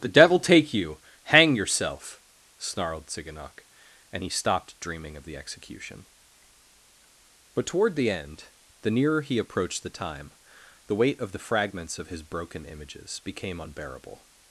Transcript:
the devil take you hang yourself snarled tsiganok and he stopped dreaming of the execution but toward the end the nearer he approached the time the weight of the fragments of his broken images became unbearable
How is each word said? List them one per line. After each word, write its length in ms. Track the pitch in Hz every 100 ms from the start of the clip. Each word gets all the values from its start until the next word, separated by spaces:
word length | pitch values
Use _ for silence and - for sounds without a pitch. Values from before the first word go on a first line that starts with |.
the 60 | 120
devil 320 | 139 165 180
take 340 | - 170 147
you 260 | 110 80 76 - -
hang 300 | - 151 160
yourself 680 | 120 92 - 85 69 - - _ _ _ _
snarled 480 | - - 85 80
tsiganok 600 | 76 - 80 78 69 - - - - - -
and 120 | 95
he 60 | 90
stopped 500 | - 113 92 - -
dreaming 360 | 87 82 78
of 100 | 76
the 120 | 73 71
execution 720 | - - - 71 - - - - - _ - _ - _ _ _ - _ _ _ _
but 140 | - -
toward 280 | 170 220
the 140 | 151 117
end 360 | 90 73 78 - _ - _
the 80 | 110
nearer 320 | 117 143 156
he 160 | 139 120
approached 460 | 92 - 90 -
the 80 | -
time 420 | - 90 73 73 - - - - - -
the 80 |
weight 240 | 104 127 -
of 140 | 110
the 60 | 98
fragments 600 | - 110 104 92 82 -
of 80 | 82
his 160 | 85
broken 420 | 78 85 85 82
images 560 | 71 76 76 - - -
became 380 | 98 - 101 87
unbearable 640 | 78 73 71 65 - - - _ _